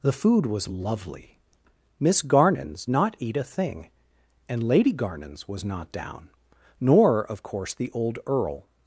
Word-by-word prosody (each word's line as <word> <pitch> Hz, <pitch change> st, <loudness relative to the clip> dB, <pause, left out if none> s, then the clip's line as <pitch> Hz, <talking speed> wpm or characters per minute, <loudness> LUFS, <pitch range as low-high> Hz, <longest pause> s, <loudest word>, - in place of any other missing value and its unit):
The 140 Hz, 0 st, +2 dB
food 215 Hz, -, +3 dB
was 105 Hz, -3 st, -3 dB
lovely. 95 Hz, +1 st, -8 dB, 0.6 s
Miss -, -, +4 dB
Garnons 75 Hz, -, +3 dB
not 200 Hz, -, +1 dB
eat 115 Hz, -3 st, -6 dB
a 145 Hz, -, -1 dB
thing, 185 Hz, +6 st, -6 dB, 0.6 s
and 120 Hz, -1 st, -4 dB
Lady 220 Hz, -, +4 dB
Garnons 75 Hz, -, -8 dB
was 100 Hz, -1 st, -9 dB
not 95 Hz, -5 st, -8 dB
down -, -, -11 dB, 0.5 s
nor, 130 Hz, -, +6 dB
of 105 Hz, -2 st, -10 dB
course, 95 Hz, -2 st, -7 dB
the 125 Hz, 0 st, -6 dB
old 115 Hz, -1 st, -4 dB
Earl. 100 Hz, -, -2 dB
115 Hz, 150 wpm, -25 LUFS, 95-135 Hz, 0.6 s, nor